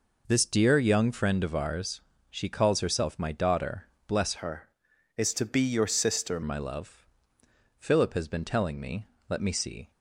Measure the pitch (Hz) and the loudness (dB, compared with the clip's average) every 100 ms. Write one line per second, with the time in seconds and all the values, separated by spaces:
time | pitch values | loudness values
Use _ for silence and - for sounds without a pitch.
0 | _ _ - 117 - 107 113 147 117 104 | _ _ 0 2 2 4 6 6 4 4
1 | 117 - 101 95 90 78 76 80 95 - | 2 0 0 2 0 -2 -2 -4 -6 -10
2 | _ _ _ - 101 - 107 101 90 - | _ _ _ -8 -8 2 2 2 -2 -2
3 | 78 - 80 78 90 87 71 98 - _ | -2 -2 -6 0 0 2 -2 -8 -14 _
4 | - 104 95 - 87 78 - _ _ _ | -2 0 0 -4 -8 -10 -16 _ _ _
5 | _ - 110 - 113 135 131 117 107 - | _ -4 -2 -2 0 0 2 2 2 2
6 | 113 - - 87 78 73 67 71 - - | 0 0 -4 -4 -4 -4 -4 -8 -10 -20
7 | _ _ _ _ _ _ _ _ - 160 | _ _ _ _ _ _ _ _ 2 2
8 | 120 92 80 85 82 117 90 71 67 92 | 4 0 -4 -6 -2 0 0 -4 -8 -8
9 | 107 _ _ 92 95 85 - 58 - _ | -10 _ _ -2 -2 -2 -6 -10 -18 _